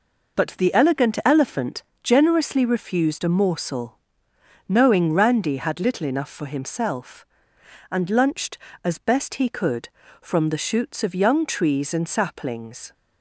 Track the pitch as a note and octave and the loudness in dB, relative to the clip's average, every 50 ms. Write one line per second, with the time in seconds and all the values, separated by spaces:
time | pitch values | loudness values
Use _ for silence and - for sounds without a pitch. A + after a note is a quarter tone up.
0 | _ _ _ _ _ _ _ - F3 - - - F#3 F3+ - G#3 C#4 E4+ D#4 - | _ _ _ _ _ _ _ -2 -2 -2 0 0 0 2 4 4 4 4 4 2
1 | B3+ A3+ G#3+ - - A#3+ D4+ D#4+ C4+ - - - B2 C3+ - - _ _ _ _ | 0 0 0 0 2 4 4 4 4 2 0 -4 -4 -4 -8 -12 _ _ _ _
2 | _ - A#3+ C#4 D4+ E4+ E4 E4 - - - C4+ B3+ A#3 A#3+ A3+ - - F#3 F3 | _ 2 4 6 6 4 4 2 0 0 0 0 0 0 0 -4 -4 -4 -2 0
3 | E3 D#3 D3 - - E3+ F3 F#3+ G3+ F#3 E3 - - - D3 B2 A#2+ A#2 _ _ | 0 0 0 0 -2 0 2 2 2 0 0 -4 -6 -8 -6 -8 -8 -8 _ _
4 | _ _ _ _ _ _ _ _ _ _ _ _ _ - F#3 A3+ C4 C4 G#3+ F3+ | _ _ _ _ _ _ _ _ _ _ _ _ _ 0 2 4 6 6 6 4
5 | F3 D#3+ D#3 F3+ G#3 A#3+ B3 A3+ F3+ D#3 C#3 C3 - E3 D#3 - F3+ - - - | 4 2 4 4 4 4 4 2 0 -2 -4 -2 -4 -6 -4 -2 -2 -2 -2 -2
6 | E3+ C#3 C3 C#3 C#3+ - - - D3+ C3+ D3+ C#3 C3 - - - A#3 G3+ C#3+ B2 | -4 -4 -4 -4 -6 -6 -10 -12 -10 -8 -6 -8 -8 -8 -6 -4 -4 -4 -4 -6
7 | B2 - - - - _ _ _ _ _ _ _ _ - - - - _ - F#3 | -10 -14 -20 -20 -20 _ _ _ _ _ _ _ _ -20 -20 -20 -14 _ -4 -4
8 | F3+ E3 G#3 A#3+ C4 C#4 - - - - - _ - - - - - F3+ E3 - | -2 0 2 2 2 2 -2 -4 -10 -10 -12 _ -20 -20 -20 -6 -4 -4 -4 -2
9 | _ - A#3+ C#4 - - - - C4+ A#3+ - - G3+ D3+ A#2+ A#2 - - _ _ | _ 0 0 0 -2 -6 -4 -2 -2 -2 -2 -2 -2 -2 -2 -4 -8 -12 _ _
10 | _ - - _ _ - - E3 D#3 D#3 D#3 D3+ - - - A3+ A#3 _ - - | _ -20 -20 _ _ -2 0 0 2 0 -2 -4 -4 -2 -2 -2 -2 _ -6 -6
11 | - F#3+ F3 F3+ F#3+ A3 C#4 D#4+ D#4+ - - - F#3 D3+ C#3+ C#3 C#3+ - - E3 | -6 -4 0 0 2 2 2 2 0 -2 -2 0 0 0 0 0 -2 -2 -2 -4
12 | E3 - - - G3+ E3 _ - - C3+ A#2 A2+ A2+ A2+ A2+ - - - _ _ | -4 -2 -2 -2 -2 -2 _ -8 -8 -8 -6 -8 -10 -14 -16 -18 -20 -20 _ _
13 | _ _ _ _ | _ _ _ _